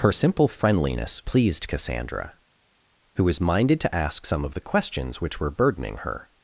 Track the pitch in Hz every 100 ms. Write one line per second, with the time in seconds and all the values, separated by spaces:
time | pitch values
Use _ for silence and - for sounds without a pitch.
0 | 107 - 151 185 147 - 107 101 71 60
1 | 57 - - 131 110 82 - 69 - 60
2 | 60 50 50 _ _ _ _ _ _ _
3 | _ - 90 85 87 90 131 156 - 87
4 | 76 - - 78 73 87 - 202 - -
5 | 64 - 82 - 76 71 135 87 55 52
6 | - - - _